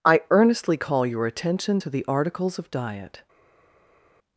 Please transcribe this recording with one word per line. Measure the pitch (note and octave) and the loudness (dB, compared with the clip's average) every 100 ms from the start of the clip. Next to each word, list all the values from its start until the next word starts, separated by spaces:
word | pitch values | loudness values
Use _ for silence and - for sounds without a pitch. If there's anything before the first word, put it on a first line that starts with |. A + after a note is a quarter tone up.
I | D#3 D#3+ - | 4 2 4
earnestly | F#3+ A#3 A#3 - D#3 | 4 6 2 -2 -2
call | - C#3 | 0 0
your | B2 A#2 A2+ | 0 -2 -4
attention | - E3+ F#3 - G3 | -4 -4 -2 -2 -2
to | D#3+ | -2
the | C3+ - | -6 -2
articles | C#3 D#3 - F#3 F3+ | -2 -2 -4 -6 -6
of | E3+ | -8
diet. | C3 A#2+ G2+ F#2 - _ _ _ _ _ _ _ _ _ _ _ | -8 -6 -10 -14 -20 _ _ _ _ _ _ _ _ _ _ _